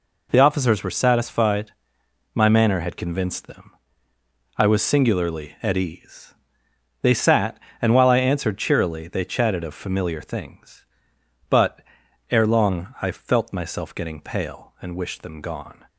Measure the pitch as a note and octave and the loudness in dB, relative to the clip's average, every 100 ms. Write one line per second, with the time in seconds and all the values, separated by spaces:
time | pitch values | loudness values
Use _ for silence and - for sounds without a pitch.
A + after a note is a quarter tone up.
0 | _ _ _ B2 C#3+ D3 B2+ G#2 F#2+ - | _ _ _ 4 4 4 0 0 -2 0
1 | B2 A#2+ A#2+ - G#2+ G#2 G#2+ _ _ _ | 2 2 0 0 0 0 -6 _ _ _
2 | _ _ _ A#2 G#2+ A2 A2+ F#2 F2 - | _ _ _ 0 4 4 4 0 -4 -6
3 | F2 F2 F#2 - - - - _ _ _ | -6 -4 -4 -6 -14 -18 -20 _ _ _
4 | _ _ _ _ _ - G#2+ G#2+ - D3 | _ _ _ _ _ 0 2 2 2 2
5 | B2 F#2 E2+ D#2+ D2+ - A2 F#2 F2+ E2+ | 2 2 0 -4 -10 -6 -2 -2 -2 -6
6 | _ - - _ _ _ _ _ _ _ | _ -20 -20 _ _ _ _ _ _ _
7 | B2 A#2+ - C#3 G#2+ - - _ A2+ B2 | 0 2 2 2 0 -6 -20 _ 2 4
8 | B2+ B2+ B2+ C#3+ A2+ G2 - C#3 F2+ D#2+ | 4 4 2 0 -2 -4 0 0 0 -4
9 | E2 F#2+ F2+ - A#2 F#2 D#2+ - G2 G2 | -6 -4 -4 0 0 0 -6 -8 -4 -2
10 | F2+ D#2+ - A2 D2 - - - _ _ | -2 -4 -6 -10 -10 -18 -20 -20 _ _
11 | _ _ _ _ _ B2+ G2 - _ _ | _ _ _ _ _ 2 2 -2 _ _
12 | _ _ _ A#2 A2 A2+ G#2 F2+ F#2 - | _ _ _ 0 2 2 2 -2 -8 -8
13 | G2 - - A#2+ - F#2 E2+ - E2 - | -8 -8 -2 -2 -2 -8 -6 -8 -8 -8
14 | E2 D2+ - G#2 D#2 C2+ - _ F#2 F2 | -8 -10 -8 -6 -6 -10 -20 _ -10 -8
15 | F2 - - D#2 E2+ D2+ D2 - - | -8 -10 -14 -12 -10 -10 -12 -20 -20